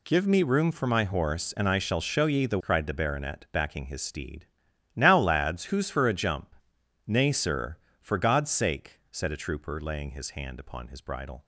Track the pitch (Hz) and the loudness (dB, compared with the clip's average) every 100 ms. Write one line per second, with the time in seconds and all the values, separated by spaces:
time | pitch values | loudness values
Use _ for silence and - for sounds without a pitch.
0 | - 175 202 196 151 135 165 156 131 117 | 2 2 4 4 4 4 4 0 2 2
1 | 98 95 78 80 - - 101 95 - 85 | 2 2 0 0 -4 0 2 2 0 -2
2 | - - 156 139 127 98 - 82 76 73 | 0 0 2 2 0 -2 2 0 0 -2
3 | 78 71 69 - - 82 76 73 67 73 | -2 -2 -6 -10 -4 -2 -2 -6 -8 -8
4 | - - 69 71 - _ _ _ _ - | -8 -10 -12 -14 -20 _ _ _ _ 4
5 | 151 185 92 78 73 87 - 202 196 151 | 6 6 4 2 0 -4 -4 -4 -2 0
6 | 127 95 98 71 - - _ _ _ _ | 0 2 -2 -2 -8 -20 _ _ _ _
7 | - 110 139 139 90 69 58 80 _ _ | -2 2 2 0 -2 -2 -4 -10 _ _
8 | - 98 113 135 147 - 98 69 - _ | -4 0 2 2 0 0 0 -2 -8 _
9 | _ - 87 73 - 76 - 76 76 76 | _ -6 -4 -4 -4 -4 -4 -6 -4 -6
10 | 73 67 67 - 67 62 - 64 60 67 | -6 -10 -10 -10 -10 -10 -12 -12 -12 -14
11 | - 65 67 62 | -10 -10 -10 -12